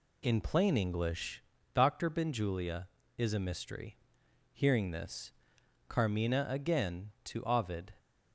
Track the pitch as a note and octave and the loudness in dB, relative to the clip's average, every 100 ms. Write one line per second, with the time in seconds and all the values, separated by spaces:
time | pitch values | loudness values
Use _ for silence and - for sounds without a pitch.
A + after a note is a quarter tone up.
0 | _ _ B2 A2+ - D#3+ G3+ B2+ F2+ E2+ | _ _ 0 2 2 2 4 2 2 0
1 | E2+ E2 - - _ _ _ - C#3 - | -2 -2 -6 -10 _ _ _ 4 4 4
2 | E3+ E3 D#3+ A#2+ G#2 F#2 F2 E2+ F2 _ | -2 0 -2 0 0 0 -2 -4 -8 _
3 | _ - A#2 G#2 F#2 E2 - - - - | _ -4 -2 0 -2 -4 -8 -10 -10 -16
4 | _ _ _ _ _ - C#3 B2 F#2+ E2 | _ _ _ _ _ 0 2 2 0 -4
5 | F2 - - _ _ _ _ _ _ - | -6 -10 -14 _ _ _ _ _ _ 0
6 | A2+ G#2+ A#2 C3 C#3 C#3 C#3+ D#3+ F#2+ F2 | 2 2 2 0 0 -4 0 0 0 -4
7 | G#2 - - A#2 - A#2+ F#2 E2+ F2+ - | -10 -14 -10 -6 0 0 0 -6 -8 -20
8 | _ _ _ | _ _ _